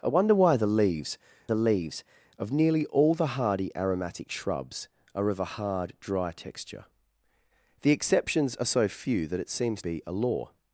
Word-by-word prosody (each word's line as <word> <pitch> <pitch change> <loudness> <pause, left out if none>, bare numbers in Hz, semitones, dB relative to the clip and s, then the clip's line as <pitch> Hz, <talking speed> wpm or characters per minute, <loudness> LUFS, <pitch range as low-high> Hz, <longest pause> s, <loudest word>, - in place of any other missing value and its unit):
I - - -2
wonder 195 +6 +5
why 180 -7 +6
the 110 -3 +1
leaves 100 -8 +1 0.3
the 110 - 0
leaves 105 -9 0 0.3
of 100 +6 -7
nearly 155 0 +3
all 155 +4 +4
the 150 -6 -1
hardy 100 -5 -1
aromatic 90 -2 -4
shrubs 65 -1 -5 0.3
are 100 +1 0
of 95 -1 -4
a 95 - -4
hard, 95 -5 -5
dry 95 -3 -3
texture; - - -12 1.0
the 145 - +4
exceptions 145 -2 +2
are - - -3
so - - +4
few 80 - -3
that 90 - -3
it - - -8
seems 115 -5 -2
be 85 -3 -6
a - - -9
law. 120 +6 -2
105 Hz, 175 wpm, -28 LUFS, 90-140 Hz, 1.0 s, why